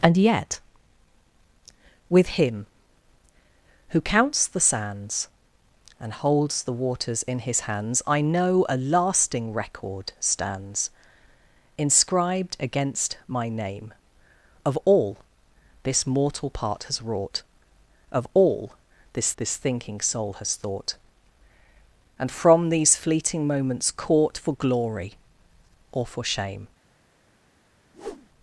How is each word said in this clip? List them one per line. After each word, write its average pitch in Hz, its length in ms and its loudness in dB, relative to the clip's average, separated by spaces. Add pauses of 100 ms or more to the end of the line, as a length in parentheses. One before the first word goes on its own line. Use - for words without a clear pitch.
And 170 140 6
yet, 196 420 2 (1500)
with 180 200 6
Him, 113 360 0 (1200)
who 165 120 2
counts 247 460 2
the - 120 -6
sands, 104 680 -2 (760)
And 110 100 -8
holds 147 500 2
the 131 100 -4
waters 123 540 -4
in 127 100 -2
his 120 220 -2
hands, 110 480 -2
I 147 140 2
know 180 460 4
a 135 100 0
lasting 139 760 0
record 98 680 -8
stands, 98 720 -4 (880)
Inscribed 180 840 2
against 139 580 -4 (100)
my 123 220 -4
name, 107 440 -8 (720)
Of 143 200 0
all, 135 380 4 (600)
this - 240 -2
mortal 139 420 0
part - 360 -4
has - 160 -8
wrought; 107 420 -6 (680)
Of 127 220 -2
all, 120 400 4 (400)
this - 240 -2
this - 180 -4
thinking 117 460 -4
soul 104 380 -4
has - 160 -6
thought; - 400 -8 (1200)
And 131 120 -2
from 165 400 6
these 156 260 4
fleeting 160 500 0
moments 135 440 0
caught - 480 2
For 151 160 -4
glory, 117 640 -2 (720)
or 120 160 -4
for - 180 -10
shame. 98 440 -6 (1700)